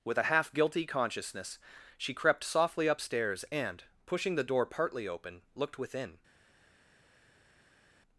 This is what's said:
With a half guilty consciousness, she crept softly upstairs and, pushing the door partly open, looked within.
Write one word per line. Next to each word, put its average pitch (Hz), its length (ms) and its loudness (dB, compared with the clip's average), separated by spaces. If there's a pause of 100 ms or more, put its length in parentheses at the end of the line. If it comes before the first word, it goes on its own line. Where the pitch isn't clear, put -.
With 117 140 0
a 117 60 4
half 156 280 2
guilty 151 360 2
consciousness, 107 720 -4 (380)
she - 180 -6
crept - 280 4
softly 165 440 2
upstairs 117 640 0
and, 113 320 -4 (240)
pushing 180 260 -2
the 135 140 0
door 127 180 4
partly 131 420 -2
open, 87 360 -8 (120)
looked 143 220 -4
within. 123 400 -6 (2000)